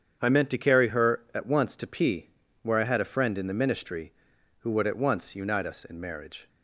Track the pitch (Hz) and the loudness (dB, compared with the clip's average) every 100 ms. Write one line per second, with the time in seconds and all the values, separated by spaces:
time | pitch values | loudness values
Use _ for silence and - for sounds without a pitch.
0 | _ _ 123 139 143 123 143 131 120 120 | _ _ 4 4 4 0 4 6 6 4
1 | 117 117 - - 110 147 117 - - - | 2 2 -6 -8 0 0 0 -4 -10 0
2 | 156 85 - _ _ _ 113 110 113 117 | 0 0 -8 _ _ _ 0 0 2 -2
3 | 98 - 123 98 95 104 135 - - 85 | -2 0 0 -2 -4 -2 0 -2 -6 -10
4 | 80 _ _ _ _ _ 117 110 104 107 | -10 _ _ _ _ _ -2 0 0 0
5 | 139 98 - 98 98 104 87 - - 85 | 0 0 -4 -8 -4 -2 -4 -10 -14 -10
6 | 87 78 73 - - _ | -10 -10 -12 -18 -20 _